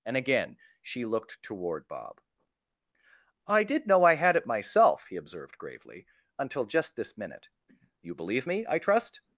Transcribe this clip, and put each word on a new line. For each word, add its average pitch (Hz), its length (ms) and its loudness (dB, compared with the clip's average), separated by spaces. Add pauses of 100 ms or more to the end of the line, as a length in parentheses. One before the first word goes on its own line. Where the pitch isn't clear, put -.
And 120 120 -2
again 123 400 -2 (240)
she - 240 -8
looked 110 380 -4
toward 87 440 -6
Bob. 62 340 -12 (1300)
"I 214 160 2
did 277 240 -2
know 185 160 6
I 170 120 8
had 170 200 4
it - 100 0
myself," 117 640 2
he 95 80 -12
observed 76 420 -12
gravely, 64 480 -14 (340)
"until 135 260 -2
just 156 300 -2
this - 220 -8
minute. 92 320 -12 (520)
You 82 140 -10
believe 110 340 -4
me, 196 220 -4
I 165 100 -2
trust?" - 420 0 (160)